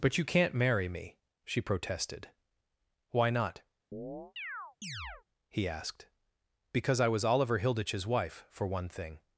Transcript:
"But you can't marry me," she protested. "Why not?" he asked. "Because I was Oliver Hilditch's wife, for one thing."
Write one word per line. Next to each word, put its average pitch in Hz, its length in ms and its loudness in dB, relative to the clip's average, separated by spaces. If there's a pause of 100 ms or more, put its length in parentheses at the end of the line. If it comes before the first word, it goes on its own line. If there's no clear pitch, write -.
"But - 160 4
you 170 80 0
can't 175 300 4
marry 120 340 2
me," 87 300 -8 (260)
she - 160 -2
protested. - 680 -2 (800)
"Why 120 180 6
not?" 120 320 0 (1900)
he 101 180 -2
asked. - 380 -8 (680)
"Because 127 280 2
I 117 60 6
was 110 180 2
Oliver 120 320 4
Hilditch's 107 480 0
wife, 110 460 -2
for - 160 -4
one 92 200 -2
thing." 80 320 -10 (180)